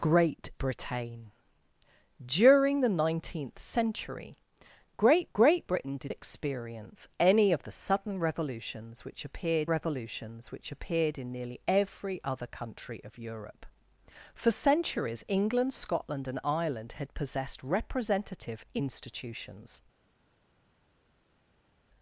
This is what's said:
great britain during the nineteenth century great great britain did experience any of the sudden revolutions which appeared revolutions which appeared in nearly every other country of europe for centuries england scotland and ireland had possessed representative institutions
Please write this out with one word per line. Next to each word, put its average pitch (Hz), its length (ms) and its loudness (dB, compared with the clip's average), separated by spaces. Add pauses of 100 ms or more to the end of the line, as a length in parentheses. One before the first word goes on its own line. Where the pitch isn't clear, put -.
great 160 560 4
britain 120 720 -6 (960)
during 269 560 6
the 247 80 4
nineteenth 160 680 0
century - 760 -2 (640)
great 285 360 4
great 294 340 6
britain 139 300 -2
did - 180 -6
experience 117 960 -6 (120)
any 196 320 8
of 156 120 0
the - 80 -6
sudden 196 460 -2
revolutions 123 840 -4
which - 220 -12
appeared 165 440 -2
revolutions 120 840 -4
which - 220 -10
appeared 160 440 0
in 123 140 -6
nearly 123 380 -8
every 196 560 0
other 131 240 -4
country - 560 -10
of 113 160 -16
europe 113 460 -10 (680)
for - 160 2
centuries 226 800 2
england 220 460 2
scotland - 520 -2
and 131 160 -4
ireland 143 560 -2
had - 160 -8
possessed - 480 -4
representative 196 1120 -2
institutions - 1080 -6 (2250)